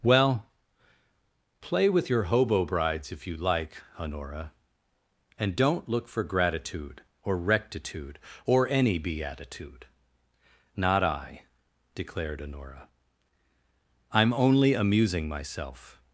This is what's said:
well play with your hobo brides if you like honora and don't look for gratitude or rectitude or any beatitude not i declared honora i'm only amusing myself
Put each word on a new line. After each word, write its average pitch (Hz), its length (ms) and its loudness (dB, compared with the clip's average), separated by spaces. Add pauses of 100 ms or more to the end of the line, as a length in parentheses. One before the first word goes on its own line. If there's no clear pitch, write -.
well 127 440 4 (1120)
play 190 300 0
with 180 220 2
your 117 160 2
hobo 110 400 4
brides 80 460 -2
if 87 160 -12
you 87 80 -6
like 82 460 -2 (160)
honora 73 560 -8 (880)
and 101 180 -2
don't 143 320 0
look 117 220 -4
for 113 140 -4
gratitude 82 800 -2 (220)
or 98 140 -2
rectitude 87 840 -4 (260)
or 127 220 4
any 127 320 2
beatitude 73 840 -10 (920)
not 95 280 2
i 69 400 -4 (520)
declared 78 460 -8
honora 69 480 -14 (1200)
i'm 110 220 4
only 135 400 4
amusing 101 560 2
myself 73 720 -10 (120)